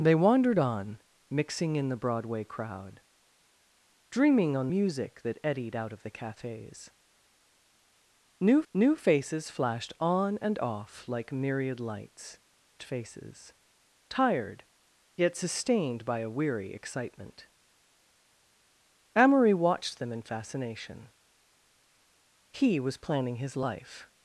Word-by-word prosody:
They 160 +1 +7
wandered 230 +5 +6
on, 110 -7 -1 0.3
mixing 150 +3 -1
in 135 -2 -1
the 125 -3 -5
Broadway 115 -3 -3
crowd, 95 -4 -11 1.1
dreaming 235 - +5
on 130 -1 -1
music 185 -9 -1
that 115 -1 -5
eddied 130 -7 -3
out 110 -2 -5
of 105 - -19
the 110 - -10
cafes. 110 0 -12 1.5
New 245 +11 +6
new 245 +11 +5
faces 155 - +1
flashed 115 -1 -3
on 185 +5 +1
and 215 0 -1
off 110 0 -6
like 120 +2 -6
myriad 135 -2 -2
lights, 110 -3 -10 0.4
faces, 120 -5 -11 0.6
tired, 260 0 +1 0.5
yet 175 -1 +2
sustained 170 - 0
by 115 -1 -3
a 110 - -5
weary 115 -6 -3
excitement. - - -10 1.7
Amory 250 -2 +9
watched 175 -1 +1
them 125 -3 -6
in 115 0 -8
fascination. 115 +1 -9 1.4
He 240 - +3
was 135 +1 -3
planning 130 -6 -2
his 135 +2 -7
life. 130 -3 -6
135 Hz, 110 wpm, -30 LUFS, 115-180 Hz, 1.7 s, Amory